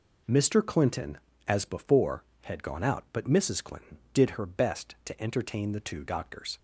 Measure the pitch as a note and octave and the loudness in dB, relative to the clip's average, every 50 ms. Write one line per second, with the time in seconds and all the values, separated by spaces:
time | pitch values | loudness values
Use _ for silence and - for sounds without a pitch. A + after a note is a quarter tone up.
0 | _ _ _ _ _ - A#2+ C#3+ C#3 - - A3 G#3+ - - E3+ D3+ B2 - - | _ _ _ _ _ 2 4 4 4 6 4 4 2 4 2 4 4 4 2 0
1 | D2 C#2+ C#2+ - _ _ _ _ _ - G#2 G2+ - _ F#2 E2+ - - C#3+ C3 | -8 -8 -10 -12 _ _ _ _ _ 0 0 0 0 _ -8 -10 2 4 6 6
2 | G2+ C#2+ C2 - _ _ _ _ - - F#2 D#2 - - D2 D#2 F#2+ C#3 B2 - | 6 2 -2 -6 _ _ _ _ -12 -12 -12 -8 -8 -8 -6 -2 -2 -2 -2 -2
3 | - _ - A2 - - C#3 G3 - - G2 - - - - - - - - - | -8 _ -8 -6 0 2 2 2 2 0 -4 -6 -8 -10 -16 -16 -16 -20 -20 -20
4 | _ _ _ C3+ C3 - - - G#2 F2 F#2 - B2+ A2 D#2+ - - - - _ | _ _ _ 4 4 4 4 -6 -8 -8 0 0 0 0 0 -6 -10 -16 -20 _
5 | _ - - - A2 A2+ - B2 G#2 - - G#2 G#2 G#2 G#2 G#2+ - - F2+ D#2 | _ -14 -10 -6 -6 -4 -4 -4 -4 -4 -6 -4 -4 -2 -4 -4 -6 -8 -10 -8
6 | C#2+ - F2 D#2+ D#2 _ - - - - - - | -6 -6 -6 -6 -6 _ -14 -14 -12 -12 -12 -10